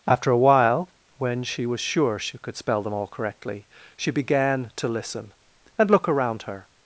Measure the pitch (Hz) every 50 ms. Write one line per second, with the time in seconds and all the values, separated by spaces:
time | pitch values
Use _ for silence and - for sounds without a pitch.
0 | _ - 127 - - 139 123 120 127 139 139 131 120 113 120 151 185 _ _ _
1 | _ _ _ _ 131 123 120 123 123 - - - 120 120 120 113 - - - -
2 | - 120 107 104 - - - - - - 110 - - - 117 104 101 107 104 101
3 | 101 - - - 113 107 98 _ - 117 104 104 104 _ _ - - - _ -
4 | - - 123 147 135 - 147 139 135 139 135 131 123 104 _ - - 123 113 110
5 | 104 - - 113 110 104 _ _ _ _ _ _ _ _ _ - 220 196 214 175
6 | - - 151 139 127 120 110 110 - - 98 98 95 _ _ _ _